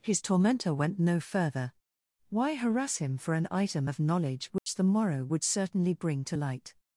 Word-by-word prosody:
His 210 -5 +1
tormentor 195 0 +3
went 150 +6 -1
no 170 0 +3
further. 145 -8 -2 0.6
Why 255 +9 0
harass 250 +1 0
him 135 -5 -3
for 160 +5 -3
an 160 +2 0
item 180 -7 0
of 145 +1 -4
knowledge 150 -4 0
which 190 - -3
the 190 - 0
morrow 190 -9 +2
would 160 +2 -1
certainly 190 -2 +2
bring 155 -5 -3
to 165 - -4
light. 140 -4 -5
170 Hz, 180 wpm, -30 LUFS, 145-200 Hz, 0.6 s, tormentor